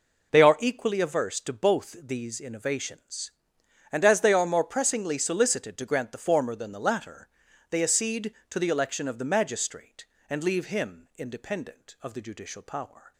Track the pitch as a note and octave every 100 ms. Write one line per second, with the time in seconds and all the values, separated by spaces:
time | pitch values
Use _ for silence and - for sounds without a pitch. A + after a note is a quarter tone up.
0 | _ _ _ D#3 D3+ D#3 A#3+ A#3+ A3+ G3+
1 | E3 D#3+ G2+ - - A#2+ G3+ E3+ - F3
2 | C3 B2+ A#2 A2+ C3+ A2 C#3 C3+ - -
3 | _ - - _ _ _ _ _ _ D#3
4 | G#3 G3+ A3 F#3+ F3 E3+ E3 C4 C4+ A#3
5 | F#3 C#3+ - F3 B3 - A2+ - B2 C#3+
6 | A#2 - - D#3+ A#2+ A2+ G#2+ G2+ D3+ A3
7 | - - - _ _ _ _ E3 D#3+ -
8 | A3+ A3+ G#3+ _ _ F#3 F3 D3 C3+ -
9 | C#3 A#2 C3 G3+ E3+ A#2 - E2+ _ -
10 | - _ _ D3 F3 F#3 - G#3 A#2+ E2+
11 | E2+ - B2+ A#2 - G3+ C3 - - -
12 | C3 A#2 A2 G#2 F#2+ G2+ - D3+ B2+ -
13 | -